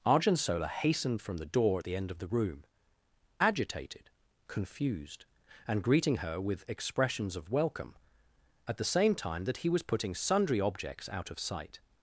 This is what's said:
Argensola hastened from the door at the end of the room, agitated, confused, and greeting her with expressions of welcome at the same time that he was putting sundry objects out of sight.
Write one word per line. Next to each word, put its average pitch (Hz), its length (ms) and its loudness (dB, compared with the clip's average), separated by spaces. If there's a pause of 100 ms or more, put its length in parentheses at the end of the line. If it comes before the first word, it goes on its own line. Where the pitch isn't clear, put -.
Argensola 123 600 4
hastened - 540 0
from 90 160 -6
the 80 80 -6
door 98 340 4
at 87 80 -4
the 92 120 -2
end 95 140 -4
of 85 80 -8
the 95 100 -8
room, 95 360 0 (760)
agitated, 143 720 -2 (360)
confused, 101 760 -4 (420)
and 107 160 0
greeting 135 340 4
her 82 240 -4
with 98 280 -2
expressions 113 680 -2
of 87 160 -8
welcome 139 440 -2 (720)
at 117 80 -4
the 151 80 -2
same 202 300 4
time 85 300 -4
that 127 140 -2
he 170 100 -2
was 170 140 2
putting 101 320 -2
sundry 185 460 2
objects 95 480 -2
out 95 220 -6
of - 80 -8
sight. - 420 -8 (220)